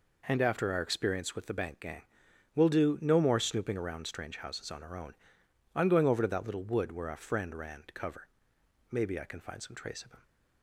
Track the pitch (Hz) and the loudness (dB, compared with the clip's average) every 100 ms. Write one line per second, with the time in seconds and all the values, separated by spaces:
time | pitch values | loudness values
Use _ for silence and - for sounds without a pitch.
0 | _ _ - 131 127 113 101 92 85 - | _ _ -2 2 2 2 0 0 -2 -2
1 | 104 92 87 - - 101 87 69 85 76 | 0 0 -4 -8 -8 -6 -6 -8 -12 -12
2 | - _ _ _ _ 147 165 156 147 143 | -16 _ _ _ _ 4 6 6 4 2
3 | 151 165 147 113 - 113 101 95 87 82 | 4 6 6 4 2 -2 -2 -4 -4 -6
4 | 80 - 78 - 71 - - 73 78 90 | -8 -8 -10 -10 -10 -10 -10 -12 -10 -10
5 | 78 - _ _ _ _ _ 143 180 175 | -10 -14 _ _ _ _ _ 0 6 6
6 | 147 117 110 95 110 98 98 117 85 85 | 6 4 2 0 -4 -6 0 0 0 -4
7 | 82 76 - 113 87 80 78 73 - - | -6 -8 -4 -2 -2 -8 -10 -12 -16 -8
8 | 90 - - _ _ _ _ _ _ 123 | -8 -8 -20 _ _ _ _ _ _ -2
9 | 104 85 69 90 - - - - - - | -2 -4 -6 -12 -12 -12 -14 -10 -10 -10
10 | - - _ _ _ _ | -14 -20 _ _ _ _